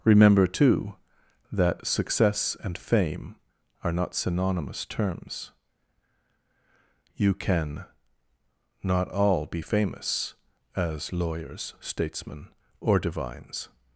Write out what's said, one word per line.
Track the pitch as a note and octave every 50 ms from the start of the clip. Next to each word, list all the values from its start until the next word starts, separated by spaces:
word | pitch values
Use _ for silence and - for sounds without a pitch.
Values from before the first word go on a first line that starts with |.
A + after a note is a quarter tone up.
| _
Remember, | A2 G#2+ G#2 G#2+ G#2 G2+ G2 F#2+
too, | F2+ - - D3 C3 G2 - - G#2 - _ _ _ _ _ _ _ _ _ _ _
that | - G2 F2+ F2 E2+ - -
success | - - - F#2+ - - - A2+ G#2 G2 - - - - -
and | - F#2+ F2
fame | - - - A#2+ G#2+ F#2 D#2 D#2+ - - - - _ _ _ _ _ _ _ _ _ -
are | F2
not | E2 F2 F2 - -
synonymous | - - F#2 F2 F2+ F#2 F#2+ F#2 F2+ D2+ - - - -
terms. | _ - - G#2+ F#2+ E2+ - - - - - - - _ _ _ _ _ _ _ _ _ _ _ _ _ _ _ _ _ _ _ _ _ _ _ _ _ _ _ _ _ _ _ _ _
You | - G#2 G2 F#2
can | - - - F#2 E2+ D#2 D2 D2 D#2 F#2 - _ _ _ _ _ _ _ _ _ _ _ _ _ _ _ _ _ _
not | - F#2 F#2 F2+ F#2 -
all | - G2 G2+ G#2 F#2 D2+ D2+
be | D2+ - E2+
famous | - - - G#2 G#2+ F2+ - - - - - - - - - _ _ _ _ _ _ _ _
as | G2 F2+ E2 D#2 D2+ - - F#2
lawyers, | F2 F2 E2 D#2+ E2 D#2 C2+ D2+ - - - - _
statesmen, | - - - - E2+ D#2 - - - - D2+ D2 - - _ _ _ _ _ _
or | - A2+ G#2 F#2
divines. | - F2 D#2+ E2 C2+ B1 A#1+ D2 - - - - - - _ _ _ _ _